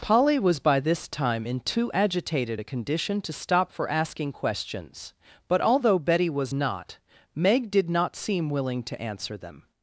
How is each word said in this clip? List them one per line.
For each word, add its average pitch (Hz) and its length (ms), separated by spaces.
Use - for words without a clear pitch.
Polly 277 380
was 175 200
by 139 200
this 156 280
time 117 380
in 123 140
too - 340
agitated 165 640
a 104 80
condition 147 600
to - 100
stop 185 400
for - 180
asking 156 420
questions, - 840
but 180 140
although 226 360
Betty 170 300
was 139 260
not, 127 460
Meg 208 340
did 180 220
not 170 240
seem 175 340
willing 131 340
to - 160
answer 107 380
them. 80 260